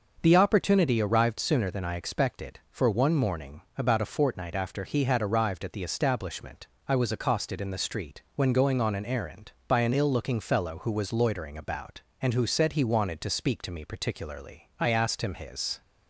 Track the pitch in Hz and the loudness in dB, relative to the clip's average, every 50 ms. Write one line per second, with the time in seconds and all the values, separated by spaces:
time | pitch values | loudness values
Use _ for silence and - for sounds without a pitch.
0 | _ _ _ - - 165 170 180 202 - - 190 - - 202 196 175 131 120 113 | _ _ _ 2 6 6 8 8 8 6 4 2 4 4 4 4 6 4 4 2
1 | 107 98 110 113 117 120 110 - - - 160 127 104 92 92 98 90 87 87 87 | 2 4 4 4 4 4 0 -2 -2 0 2 2 2 0 -2 -2 -2 -2 -4 -4
2 | - - - - 139 123 _ - 76 65 - - _ _ _ - 135 117 98 110 | -6 -6 -2 0 0 0 _ -6 -12 -12 -12 -18 _ _ _ 2 2 2 4 4
3 | 131 151 165 151 123 101 87 80 71 67 76 78 - _ _ - 120 123 117 104 | 2 2 4 2 2 0 0 -4 -6 -12 -14 -16 -20 _ _ -2 0 2 2 2
4 | 104 - - - 147 135 - 101 90 85 85 98 95 - - 104 95 - - 147 | 0 -2 0 0 0 0 0 -4 -8 -4 -4 -4 -4 -4 -6 -8 -8 -2 0 0
5 | 131 123 131 117 110 98 107 113 113 104 95 - - 90 - 107 90 82 - - | 2 2 2 0 0 0 2 2 2 0 -2 -4 -6 -8 -6 -6 -6 -6 -2 0
6 | 156 135 127 120 95 87 - - - - - - - _ _ _ _ - 135 127 | 0 0 0 0 -4 -8 -8 -10 -12 -14 -16 -18 -20 _ _ _ _ 0 0 2
7 | 123 107 113 - - 139 120 104 - - 98 87 101 98 95 90 - - - 113 | 2 0 -2 -2 0 0 0 0 -2 -6 -6 -6 -4 -6 -4 -4 -6 -4 -4 -6
8 | 85 71 - - _ _ _ - 139 131 120 127 135 139 131 127 113 107 101 98 | -6 -6 -12 -20 _ _ _ 0 2 4 4 4 4 4 2 2 0 0 0 -2
9 | 104 107 131 120 92 78 71 90 107 - _ _ _ _ 127 120 120 117 123 139 | -4 -4 -4 -4 -4 -6 -10 -14 -18 -20 _ _ _ _ 2 2 4 2 2 2
10 | 147 147 131 117 - - 123 110 - - 135 107 90 82 80 82 - 120 104 107 | 2 2 2 0 0 0 -4 -4 0 0 0 0 0 -2 -6 -4 -4 -2 -2 -2
11 | 101 - 117 113 120 113 101 85 80 73 73 76 73 - 82 69 - - - - | -2 -2 0 2 2 2 0 -2 -6 -8 -10 -10 -6 -6 -6 -6 -8 -12 -18 -20
12 | _ _ _ _ - 127 113 123 120 107 - - 156 156 - 151 135 110 117 113 | _ _ _ _ -2 0 2 2 0 0 2 0 0 2 2 0 0 2 2 0
13 | 104 92 82 76 - 101 - - _ 139 113 - - - 87 82 78 - - - | 0 0 -4 -6 -6 -6 -6 -2 _ -2 -2 -2 -6 -10 -8 -10 -8 -10 -10 -6
14 | - 120 - - 87 73 71 69 73 - - - - _ _ _ 170 127 113 113 | -4 -6 -4 -4 -8 -8 -8 -10 -12 -14 -18 -20 -20 _ _ _ 0 2 2 2
15 | 113 110 - - - 101 76 - 76 65 64 - - - - - _ _ _ _ | 2 0 0 -4 -4 -6 -4 -8 -10 -12 -8 -8 -6 -6 -8 -10 _ _ _ _
16 | _ | _